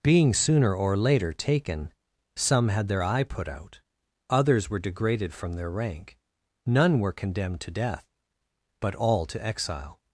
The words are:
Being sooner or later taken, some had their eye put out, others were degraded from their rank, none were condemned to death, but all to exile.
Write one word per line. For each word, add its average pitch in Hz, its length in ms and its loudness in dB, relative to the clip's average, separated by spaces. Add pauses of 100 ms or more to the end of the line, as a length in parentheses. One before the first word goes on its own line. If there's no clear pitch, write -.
Being 151 300 6
sooner 135 400 4
or 98 240 0
later 110 340 2
taken, 80 600 -4 (420)
some 120 340 2
had 104 180 0
their 98 160 0
eye 113 200 0
put - 240 -6
out, 71 340 -12 (480)
others 131 400 4
were 101 100 -2
degraded 104 520 -2
from 87 220 -6
their 85 160 -6
rank, 92 480 -8 (480)
none 139 340 4
were 98 120 0
condemned 92 500 -4
to - 100 -10
death, 107 360 -6 (760)
but 101 140 -4
all 107 320 0
to 110 200 -8
exile. 73 540 -8 (140)